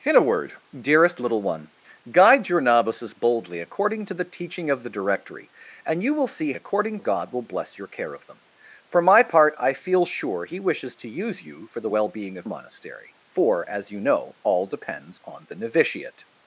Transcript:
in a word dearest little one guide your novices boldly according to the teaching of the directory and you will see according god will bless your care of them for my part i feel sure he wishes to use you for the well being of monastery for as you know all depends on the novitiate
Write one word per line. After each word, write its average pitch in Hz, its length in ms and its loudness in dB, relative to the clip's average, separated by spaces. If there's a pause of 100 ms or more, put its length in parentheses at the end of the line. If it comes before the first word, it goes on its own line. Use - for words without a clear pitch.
in 311 120 2
a 220 80 10
word 90 320 0 (240)
dearest 156 400 4
little 117 240 0
one 80 260 -4 (400)
guide 202 400 6
your 175 120 2
novices 117 520 2
boldly 113 460 -2
according 202 460 -4
to 190 100 -8
the 175 100 -4
teaching 175 460 -6
of 127 100 0
the 117 80 -8
directory 98 640 -4 (340)
and 160 160 -2
you 269 140 0
will 294 100 0
see 151 280 -4
according 208 460 -4
god 95 360 -2
will 123 100 -4
bless 90 360 -8
your 98 100 -12
care 80 260 -8
of - 120 -18
them - 160 -20 (440)
for 175 140 4
my 190 220 8
part 156 360 6
i 127 140 2
feel 180 320 0
sure 92 400 -4
he 175 160 -8
wishes 156 360 -2
to - 120 -14
use 180 340 -6
you 78 260 -16
for - 120 -10
the 107 100 -4
well 107 220 0
being 95 300 -8
of 92 100 -10
monastery 65 720 -12 (120)
for 110 420 2
as 101 220 -8
you 101 100 -10
know 117 420 0
all 95 240 2
depends - 560 -10
on 107 240 -16
the - 80 -14
novitiate 113 680 -2 (220)